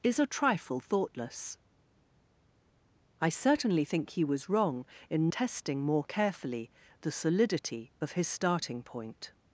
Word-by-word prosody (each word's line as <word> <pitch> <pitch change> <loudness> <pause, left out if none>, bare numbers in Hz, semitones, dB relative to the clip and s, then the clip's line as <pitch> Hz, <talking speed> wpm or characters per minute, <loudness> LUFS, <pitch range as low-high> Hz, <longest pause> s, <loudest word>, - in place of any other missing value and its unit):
is 240 +4 +3
a 290 - +5
trifle 220 - +1
thoughtless. 130 - -3 1.7
I 160 - +5
certainly 230 - +3
think 155 +1 -2
he 170 - +1
was 140 -1 -1
wrong 185 -12 +2 0.2
in 160 0 +3
testing 170 - -2
more 150 0 +2
carefully 140 - -2 0.3
the 155 - -1
solidity 160 - +1
of 155 - -4
his 175 -1 0
starting 170 -10 0
point. 115 -2 -11
160 Hz, 125 wpm, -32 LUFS, 135-205 Hz, 1.7 s, a